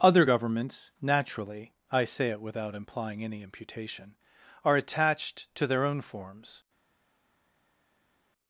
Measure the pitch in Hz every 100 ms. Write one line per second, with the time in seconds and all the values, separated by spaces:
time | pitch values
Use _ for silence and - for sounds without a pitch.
0 | 185 175 139 120 117 113 131 - - _
1 | 139 143 139 - 101 104 110 _ _ 131
2 | 117 - 123 107 110 113 107 104 101 123
3 | 110 104 110 107 95 - 110 - 110 -
4 | 98 _ _ _ - - 156 143 135 160
5 | 156 151 - - - - 135 131 143 143
6 | - 107 95 101 117 - _ _ _ _
7 | _ _ _ _ _ _ _ _ _ _
8 | _ _ _ _